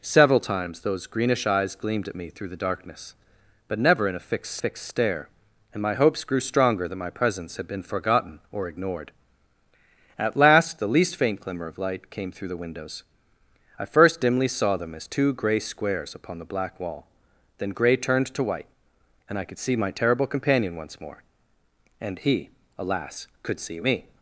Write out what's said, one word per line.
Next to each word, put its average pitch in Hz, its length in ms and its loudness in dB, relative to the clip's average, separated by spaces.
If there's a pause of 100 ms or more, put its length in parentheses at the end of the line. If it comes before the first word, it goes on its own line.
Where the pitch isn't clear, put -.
Several 139 380 6
times 90 400 -4
those 95 260 -4
greenish 120 400 0
eyes 98 300 2
gleamed 107 320 -4
at - 80 -10
me 87 160 -10
through - 160 -10
the 90 100 -10
darkness, 90 560 -6 (540)
but 107 100 -2
never 120 300 4
in 92 80 -2
a 90 100 -8
fixed - 320 -6
fixed - 300 -6
stare, 92 400 -2 (460)
and 104 100 -6
my 104 120 -2
hopes 143 280 4
grew 131 160 -2
stronger 117 480 2
that 85 80 -6
my 90 140 -6
presence 95 480 -2
had 90 100 -8
been 95 160 -6
forgotten 101 560 -2 (120)
or 95 180 -6
ignored. 87 420 -8 (1040)
At 110 200 -2
last 151 420 6
the 107 80 -2
least 160 300 2
faint 107 240 0
glimmer 87 260 -6
of 80 120 -12
light 95 320 -6
came 95 200 -6
through 90 180 -10
the 87 140 -6
windows 80 400 -12 (760)
I - 60 -4
first 160 340 6
dimly 127 280 2
saw 101 280 0
them 82 200 -8
as 80 100 -12
two 139 260 0
grey 110 280 0
squares 98 560 -6
upon 85 240 -12
the 85 40 -12
black 95 360 -6
wall, 80 260 -8 (520)
then 101 120 -4
grey 120 260 4
turned 131 380 0
to 143 80 -2
white, 92 240 -2 (640)
and 101 100 -4
I 95 60 -4
could - 140 -12
see 127 180 0
my 98 160 0
terrible 123 340 2
companion 127 480 0
once 80 260 -12
more. 76 220 -14 (800)
And 95 180 -6
he, 127 320 0 (260)
alas, 90 520 -6 (160)
could 104 160 -6
see 82 200 -10
me! 117 280 -2 (140)